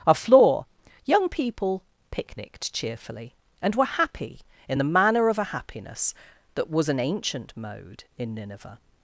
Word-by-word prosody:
Our 160 Hz, -, +8 dB
floor 260 Hz, +9 st, +7 dB, 0.4 s
young 375 Hz, -3 st, +3 dB
people 200 Hz, -, -4 dB, 0.3 s
picnicked -, -, -9 dB
cheerfully, 115 Hz, +1 st, -8 dB, 0.3 s
and 200 Hz, +3 st, 0 dB
were 270 Hz, +2 st, +4 dB
happy 330 Hz, +3 st, -3 dB, 0.3 s
in 135 Hz, -, -2 dB
the 135 Hz, -, +1 dB
manner 215 Hz, +9 st, +4 dB
of 220 Hz, -, 0 dB
a 210 Hz, -, -1 dB
happiness -, -, -5 dB, 0.4 s
that -, -, -3 dB
was 160 Hz, -1 st, 0 dB
an 135 Hz, -, 0 dB
ancient 135 Hz, -, -4 dB
mode 105 Hz, -3 st, -14 dB
in 120 Hz, -3 st, -7 dB
Nineveh. 100 Hz, -2 st, -14 dB
160 Hz, 145 wpm, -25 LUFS, -, 0.4 s, Our